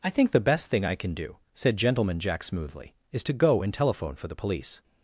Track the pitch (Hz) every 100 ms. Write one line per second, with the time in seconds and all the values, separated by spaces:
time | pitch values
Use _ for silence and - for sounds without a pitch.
0 | 185 - 254 131 104 156 - 107 92 90
1 | 92 85 80 - _ - 131 104 117 123
2 | 101 85 95 82 - 90 73 - - _
3 | _ 127 - 131 160 110 98 - 143 -
4 | 78 71 82 80 104 87 - - _ _